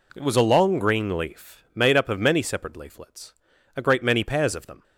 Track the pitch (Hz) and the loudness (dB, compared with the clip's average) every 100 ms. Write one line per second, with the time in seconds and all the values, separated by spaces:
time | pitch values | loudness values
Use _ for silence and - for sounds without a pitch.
0 | _ - 143 123 113 139 190 170 101 110 | _ -6 0 2 4 4 4 2 0 0
1 | 104 85 78 - - - _ 110 123 139 | -2 -2 -4 -8 -20 -20 _ 0 2 2
2 | 123 98 120 165 117 98 82 78 73 - | 0 -2 0 0 -2 -8 -10 -16 -18 -20
3 | - - - _ _ _ _ - 131 131 | -20 -20 -20 _ _ _ _ -4 0 2
4 | 120 117 110 143 139 85 - 67 _ | 2 0 0 -2 -2 -4 -14 -20 _